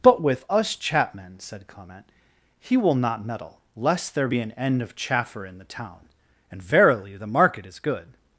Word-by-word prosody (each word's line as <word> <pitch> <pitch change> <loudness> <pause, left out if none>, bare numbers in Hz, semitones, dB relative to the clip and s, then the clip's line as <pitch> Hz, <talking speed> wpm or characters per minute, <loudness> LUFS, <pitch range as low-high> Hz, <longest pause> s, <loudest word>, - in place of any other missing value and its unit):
"But 255 -7 +8
with 130 -4 -1
us 215 +1 +1
chapmen," 95 - -2
said 100 0 -14
Clement, 95 0 -20 0.5
"he 255 - +1
will 180 - +3
not 115 -4 -2
meddle, 115 -1 -11
lest 155 +10 -1
there 140 -3 0
be 120 -1 -1
an 110 -2 -7
end 130 +1 -2
of 115 - -11
chaffer 120 -5 -3
in 95 -1 -17
the 95 - -20
town; - - -14 0.4
and 95 +1 -15
verily 100 +2 +4
the 110 +2 -13
market 115 - +3
is 95 - -17
good." - - -6
115 Hz, 185 wpm, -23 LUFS, 100-145 Hz, 0.5 s, But